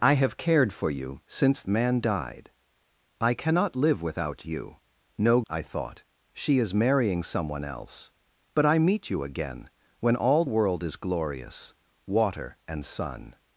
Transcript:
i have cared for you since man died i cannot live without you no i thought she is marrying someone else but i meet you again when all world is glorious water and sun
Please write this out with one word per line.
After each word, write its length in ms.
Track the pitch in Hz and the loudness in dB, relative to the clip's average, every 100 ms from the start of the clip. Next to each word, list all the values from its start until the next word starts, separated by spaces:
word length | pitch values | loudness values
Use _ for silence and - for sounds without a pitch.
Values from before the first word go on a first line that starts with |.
i 100 | 127 | 4
have 240 | 143 131 - | 4 2 0
cared 360 | 165 160 120 | 2 4 4
for 160 | - 87 | 2 -2
you 320 | 69 65 69 _ | -2 -6 -10 _
since 340 | - 135 135 - | 2 2 2 0
man 320 | 107 123 123 | 0 2 0
died 520 | 110 98 62 - - _ _ _ _ _ _ _ | 0 -2 -4 -12 -20 _ _ _ _ _ _ _
i 160 | 117 | 0
cannot 400 | 120 165 170 202 | 0 2 2 2
live 260 | 123 156 104 | 2 2 2
without 440 | 80 78 76 69 | -2 -2 -4 -6
you 320 | 78 78 50 - _ _ _ - | -6 -6 -6 -14 _ _ _ 0
no 240 | 110 123 117 | 4 4 2
i 140 | 80 | -6
thought 400 | 76 78 60 - _ _ _ | -6 -8 -8 -12 _ _ _
she 240 | - - 135 | -8 0 2
is 160 | 107 | 2
marrying 480 | 101 117 139 113 87 | 2 2 2 2 0
someone 420 | 85 95 78 73 | -2 -4 -4 -6
else 460 | 71 60 53 - - _ _ _ _ | -6 -8 -12 -16 -18 _ _ _ _
but 120 | - 147 | 0 4
i 120 | 160 | 4
meet 320 | 160 208 - | 4 2 -2
you 120 | 87 | -4
again 480 | 71 69 71 62 57 _ _ _ | -4 -6 -6 -8 -16 _ _ _
when 160 | 117 120 | 0 2
all 280 | 117 151 | 2 2
world 400 | 160 113 101 87 | 2 2 2 0
is 120 | 82 - | -4 -6
glorious 760 | 92 87 78 67 57 - - _ _ _ - | -4 -2 -2 -6 -12 -14 -16 _ _ _ -2
water 520 | 101 104 80 62 - - | 0 2 -2 -12 -12 -8
and 180 | 78 71 | -8 -6
sun 500 | - 80 60 55 - _ | -6 -6 -8 -14 -20 _